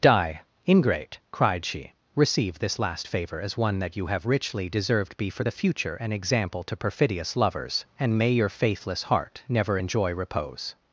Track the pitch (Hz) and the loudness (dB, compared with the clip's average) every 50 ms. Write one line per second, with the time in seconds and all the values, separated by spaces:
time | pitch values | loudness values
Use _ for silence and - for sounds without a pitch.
0 | - 143 117 98 87 82 78 78 - _ _ _ _ - 190 190 135 117 87 80 | 8 8 8 8 2 -2 -6 -10 -16 _ _ _ _ 4 6 6 6 4 2 0
1 | - _ - - _ _ - - 135 107 92 90 - - - 76 64 - _ _ | -4 _ -18 -20 _ _ 0 2 2 2 2 -2 -4 -6 -8 -8 -12 -14 _ _
2 | _ _ _ 143 151 - - - 113 95 87 - - 101 - - 110 90 82 - | _ _ _ 2 2 4 4 0 -2 -2 -2 -4 -4 -4 -2 -2 -4 -4 -4 -8
3 | - - - 95 85 - - 80 98 101 - 117 113 107 98 95 92 87 - 101 | -8 -4 -4 -4 -4 -4 -6 -6 -6 -6 -2 0 0 0 0 0 -2 -4 -4 -4
4 | 92 82 101 90 82 113 135 139 - - - 104 92 87 92 107 95 - 120 107 | -2 -2 -2 -2 0 0 0 0 0 -4 -4 -4 -4 -2 -2 -2 0 2 0 0
5 | 98 - - - 107 95 - - 120 117 - - - 190 - - - 85 80 - | 0 -2 -4 -4 -4 -4 -2 -2 -4 -4 -2 0 0 0 0 0 -6 -6 -6 -6
6 | 117 110 107 101 95 90 131 113 101 87 - 90 90 - 110 - - 104 - - | -4 -4 -4 -4 0 0 0 0 0 -2 -4 -8 -6 -8 -8 -4 -4 -4 2 2
7 | 151 120 101 85 80 - - 127 113 95 - 73 64 - - - - _ _ - | 2 2 2 -4 -4 -4 0 2 2 2 2 -4 -8 -4 -6 -6 -6 _ _ -2
8 | 139 120 110 110 113 120 123 120 107 98 - - 127 113 101 - - 95 90 - | 0 2 2 4 4 4 4 4 2 0 0 0 0 0 0 -2 -4 -6 -6 -6
9 | - - - 87 69 - _ - - - 123 113 101 - 101 95 92 90 - 113 | -2 0 0 0 0 -4 _ -20 -6 0 0 0 2 2 0 0 -2 0 0 0
10 | 98 90 87 87 90 - - - 76 67 62 - - - - _ _ _ | 0 0 0 -4 -6 -4 -4 -4 -4 -4 -8 -10 -12 -12 -12 _ _ _